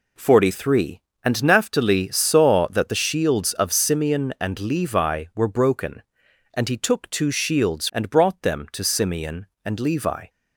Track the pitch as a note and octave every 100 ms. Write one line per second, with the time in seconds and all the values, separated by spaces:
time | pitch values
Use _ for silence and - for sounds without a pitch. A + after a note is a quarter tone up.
0 | _ _ - A#2+ F#2+ - C3+ C3+ D2 -
1 | _ _ A#2+ A2+ C#3+ G3+ G#3+ D3+ A2+ F#2+
2 | F#2+ - - D#3 D3+ G2 E2+ G#2+ - -
3 | - D3+ D#3+ A#2+ F2+ - G2 - - D3+
4 | D3+ C#3+ C3+ - F#2+ F#2+ G#2 D#3+ F3 G#2+
5 | D#2+ D#2 E2 - A2 A#2 C3 C3 D2+ -
6 | _ _ _ _ _ - A#2+ B2 - B3
7 | - - D3 - - D#3 G2+ D#2+ - A2+
8 | G2+ D3+ F3+ - F#2 D2 D2 - G2 -
9 | G2 E2+ D#2 E2+ F#2+ _ - G#2+ C3+ D#3+
10 | E2+ - - _ _